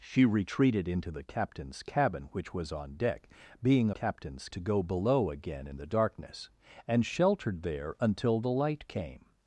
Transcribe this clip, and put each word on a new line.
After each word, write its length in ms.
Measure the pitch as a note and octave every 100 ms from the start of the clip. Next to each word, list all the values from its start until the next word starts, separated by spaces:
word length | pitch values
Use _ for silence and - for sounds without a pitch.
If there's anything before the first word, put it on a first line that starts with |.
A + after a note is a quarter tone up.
She 220 | - -
retreated 600 | B2+ G#2+ F#2 - C3+ G#2+ F2
into 240 | F2+ F2
the 120 | D2+
captain's 600 | - A#2 G2+ - C#2+ -
cabin, 400 | - C#3+ C3+ D#2+ C#2+
which 220 | G2+ -
was 180 | F2+ D#2+
on 260 | D2+ C#2+ D2
deck, 320 | - - - - - -
being 300 | B2 C3+ A2+
captain's 600 | F#2+ A2 - D#2 C2+ -
to 80 | G2
go 220 | F#2 G#2
below 480 | F2 F#2 G#2+ C3+ F#2+
again 360 | D2 E2+ C#2 C#2+
in 100 | C#2
the 100 | D2
darkness, 640 | A2+ A2 - D2 - - _ - - -
and 180 | A#2
sheltered 580 | A2+ - F#3 G3+ A#2 F2+
there 340 | E2+ D2 D2 -
until 400 | A#2 G2+ A#2+ A2+
the 120 | B2
light 360 | B2+ D3 D3+ -
came. 380 | A2 D2+ C2 _ _